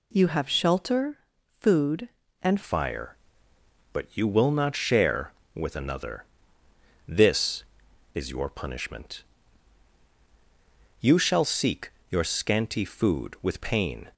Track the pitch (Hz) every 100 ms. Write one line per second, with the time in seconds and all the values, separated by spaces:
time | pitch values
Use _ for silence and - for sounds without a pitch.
0 | _ 196 175 156 131 - 170 180 - 254
1 | 277 294 _ _ _ _ 220 165 143 160
2 | 233 _ _ _ 185 196 - 80 69 57
3 | 58 - _ _ _ _ _ _ _ 76
4 | 69 - 107 104 131 147 143 135 - 117
5 | 82 60 78 _ _ - 78 73 67 67
6 | 58 55 - _ _ _ _ _ _ _
7 | - 85 107 76 - - - _ _ _
8 | _ - 64 64 69 - 69 62 - 57
9 | - - _ _ _ _ _ _ _ _
10 | _ _ _ _ _ _ _ _ _ _
11 | 117 175 - 175 151 - 135 - - _
12 | _ 90 82 - - 107 110 110 98 -
13 | 110 76 53 - 92 - - 110 87 57
14 | -